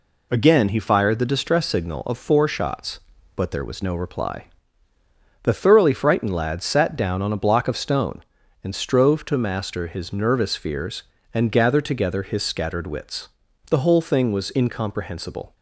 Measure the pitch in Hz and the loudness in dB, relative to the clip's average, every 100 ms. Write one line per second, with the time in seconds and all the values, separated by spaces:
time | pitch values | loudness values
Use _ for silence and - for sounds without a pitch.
0 | _ _ _ 120 135 160 101 107 - 101 | _ _ _ 4 6 6 4 0 2 4
1 | 101 113 123 139 - 165 - 101 85 71 | 4 2 0 -2 0 0 0 -4 -4 -6
2 | - 120 - 147 151 - 76 - - - | -6 -8 2 2 2 -2 -4 -4 -10 -14
3 | - - _ - 90 73 64 - 95 85 | -18 -20 _ -6 -4 -4 -6 -6 -4 -4
4 | 87 - 50 50 - _ _ _ _ _ | -6 -6 -6 -6 -16 _ _ _ _ _
5 | _ _ _ _ - - 190 220 170 123 | _ _ _ _ -2 2 6 8 6 2
6 | 143 175 104 87 78 85 - 147 139 139 | 0 0 -2 -2 -2 -4 0 2 2 0
7 | 95 92 101 104 104 107 113 117 - 143 | -2 0 -2 0 2 2 0 -6 -2 -2
8 | 95 - - _ _ _ 98 - - 127 | -2 -6 -20 _ _ _ -10 -8 0 4
9 | 135 156 - 139 107 95 - 90 85 95 | 4 2 -2 -2 -2 -4 -4 -6 -6 -6
10 | 85 101 110 127 101 - 80 71 90 - | -6 -2 0 0 -2 -4 -4 -4 -6 -10
11 | _ _ _ 117 117 117 117 143 143 123 | _ _ _ -2 2 4 4 2 -2 -2
12 | 92 95 - 104 - - 80 85 82 73 | -2 -2 -4 -6 -4 -6 -4 -6 -6 -10
13 | - - - _ _ _ - 151 160 170 | -10 -14 -14 _ _ _ -2 0 4 2
14 | 160 139 123 98 - 135 123 - 107 101 | 2 0 2 -2 -2 -2 -2 -2 -6 -6
15 | - 85 - - - _ | -8 -10 -8 -10 -14 _